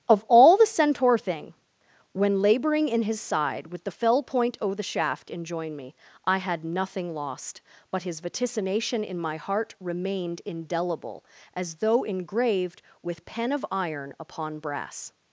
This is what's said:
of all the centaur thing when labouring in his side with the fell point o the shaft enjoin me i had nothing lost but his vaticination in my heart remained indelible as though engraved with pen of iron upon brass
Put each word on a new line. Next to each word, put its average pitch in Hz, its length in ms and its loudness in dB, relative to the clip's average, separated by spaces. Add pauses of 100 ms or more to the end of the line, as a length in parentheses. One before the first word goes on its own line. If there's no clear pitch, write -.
of 208 180 6
all 269 300 10
the 453 80 8
centaur 285 520 2
thing 160 380 -6 (580)
when 196 300 2
labouring 285 460 4
in 226 140 0
his 214 180 -2
side 143 480 -2
with 170 160 -12
the 170 80 -4
fell 233 320 2
point 240 380 -2
o 196 120 -2
the 202 100 -6
shaft 156 460 -4
enjoin 160 480 -8
me 135 180 -14 (300)
i 190 140 2
had 180 260 -4
nothing 175 480 -4
lost 147 480 -10 (300)
but 180 140 -4
his 165 160 -6
vaticination 208 840 -4
in 175 140 -6
my 160 180 -4
heart 202 420 -4
remained 180 680 -4
indelible 165 760 -4 (300)
as 170 220 -6
though 226 280 2
engraved 190 760 -2 (220)
with 170 240 -8
pen 233 260 -4
of 247 180 -4
iron 156 480 -4
upon 156 400 -8
brass 143 540 -8 (200)